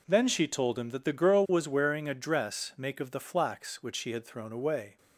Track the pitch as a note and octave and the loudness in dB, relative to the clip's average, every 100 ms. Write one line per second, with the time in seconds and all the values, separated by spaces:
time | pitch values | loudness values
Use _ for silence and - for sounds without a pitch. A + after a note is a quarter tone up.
0 | - G3+ B3+ - D#3 - B2 A#2+ A#2+ B2+ | 4 4 4 2 0 2 0 0 -4 -2
1 | D3+ C#3 F3 G3+ G3 F3 D3+ C#3 D3 D3+ | -2 4 6 6 6 2 2 2 2 0
2 | D3 C3 D3 D#3 G#2+ - - - C3+ C3+ | -4 -6 0 0 0 -4 -10 -6 -8 -6
3 | C3 C3+ - F3 C#3+ G2+ - - A#2+ - | -8 -8 -4 0 0 -2 -12 -10 -8 -6
4 | B2 A2+ A2+ A#2+ A2 A#2 C#3+ D3 G2+ _ | -6 -6 -8 -12 -10 -4 -2 -2 -6 _
5 | _ | _